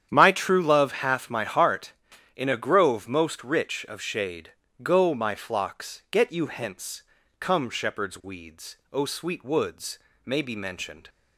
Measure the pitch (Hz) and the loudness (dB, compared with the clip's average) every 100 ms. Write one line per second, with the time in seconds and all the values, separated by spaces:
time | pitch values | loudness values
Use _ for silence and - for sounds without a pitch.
0 | _ 135 175 190 - 185 156 147 139 - | _ 8 8 6 2 2 6 4 4 0
1 | 135 131 - 117 101 147 165 95 - _ | -2 -2 -2 -4 0 4 4 2 -8 _
2 | _ - _ - 135 117 120 190 165 113 | _ -20 _ -6 -2 -2 4 6 6 2
3 | 110 143 160 - 120 156 - - - 104 | -2 -2 -2 -4 -4 -2 -2 -8 -10 -12
4 | - 117 98 85 80 _ _ _ 123 180 | -6 -4 -4 -6 -16 _ _ _ 2 4
5 | 175 131 110 98 - 110 95 - - - | 4 2 -2 -4 -2 -2 -2 -6 -16 -16
6 | _ 202 240 170 139 - 110 92 - - | _ 0 0 -2 -6 -6 -10 -10 -14 -14
7 | _ _ _ _ - 185 120 - 110 - | _ _ _ _ 0 0 0 -4 -6 -4
8 | 98 92 95 92 82 80 - - _ 135 | -8 -8 -14 -14 -16 -18 -20 -20 _ -4
9 | 143 - 165 175 123 151 95 - - - | -4 -6 -8 -8 -2 -2 -2 -6 -14 -14
10 | _ _ - 139 131 107 95 90 - 78 | _ _ -6 -4 -4 -8 -8 -8 -12 -14
11 | - _ _ | -20 _ _